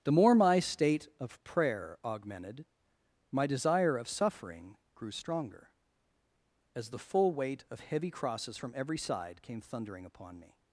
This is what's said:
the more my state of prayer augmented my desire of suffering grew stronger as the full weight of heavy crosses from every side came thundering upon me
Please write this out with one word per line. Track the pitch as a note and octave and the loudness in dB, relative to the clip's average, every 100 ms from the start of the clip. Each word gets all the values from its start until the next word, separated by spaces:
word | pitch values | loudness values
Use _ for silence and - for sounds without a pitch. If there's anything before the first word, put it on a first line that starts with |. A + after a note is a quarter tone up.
the | - | 4
more | D3+ A3 | 8 10
my | A#3+ F#3 F3+ | 10 8 6
state | - - D3+ D3+ - _ | 2 0 2 2 -4 _
of | B2 - | -12 -12
prayer | - F3 D3+ G#2 E2 E2 | -4 0 0 -2 -8 -8
augmented | A#2 G#2+ G2+ F#2+ F#2 B2 D#3+ _ _ _ _ _ _ | -8 -6 -8 -10 -12 -14 -18 _ _ _ _ _ _
my | C3+ C#3 | 0 0
desire | C3+ D#3+ F3 F3 B2+ | 2 2 4 4 2
of | A#2 | -4
suffering | - G#3 - F#2+ E2 F2+ G#2 _ | -2 -2 -2 -12 -12 -16 -20 _
grew | - A2 | -12 -12
stronger | - - E3 B2+ - - _ _ _ _ _ _ _ _ _ _ | -10 -6 -4 -6 -12 -20 _ _ _ _ _ _ _ _ _ _
as | B2 A2 | -12 -10
the | A#2+ | -12
full | - F#3+ F#3+ | -2 2 2
weight | C#3+ C3+ C3 - | 0 -6 -6 -12
of | A#2 | -16
heavy | - D#3 F3 | -6 -4 -4
crosses | - C3 A2 - G#2+ | -4 -6 -6 -10 -10
from | B2+ | -10
every | C3 C3+ D#3+ | -8 -6 -6
side | - G#2+ F2 F2 | -4 -4 -6 -14
came | - A2+ | -12 -12
thundering | - A#2+ G#2+ F#2 | -8 -8 -8 -10
upon | F2+ - F2+ F2+ | -14 -16 -18 -18
me | D#2+ _ _ | -20 _ _